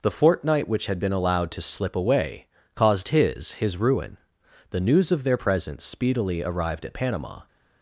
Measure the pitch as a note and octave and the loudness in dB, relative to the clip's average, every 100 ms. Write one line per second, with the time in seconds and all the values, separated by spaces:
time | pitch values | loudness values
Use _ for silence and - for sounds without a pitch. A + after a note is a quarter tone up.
0 | G#2 - D#3 F3+ D3+ D3+ G#2+ G#2+ - F#2 | -2 4 4 4 0 0 0 -4 -2 -2
1 | G2 F#2+ F2+ F2+ F2 - - - F#2+ F#2+ | -2 0 0 0 -2 -4 -6 -4 -2 -2
2 | F#2 C3+ D2 G#1+ _ _ _ - A2 G2 | 0 0 0 -8 _ _ _ 2 4 4
3 | - D#3 F#2+ - - - A2 F2 A#2 A#2+ | 2 2 2 0 -10 -2 -2 0 0 0
4 | A#1+ - _ _ _ - _ F#2 F#2 D#3+ | -4 -14 _ _ _ -20 _ 0 4 4
5 | E3+ D#3+ C3 B2 - F#2+ - C#2+ - - | 4 0 0 0 2 0 -2 -8 -8 -2
6 | B2 B2 G2 E2+ E2 F2 E2 E2 C2 - | 0 0 0 -2 -2 -2 -2 -4 -8 -6
7 | C3 G2+ B1+ - - _ _ _ | -4 -4 -8 -14 -20 _ _ _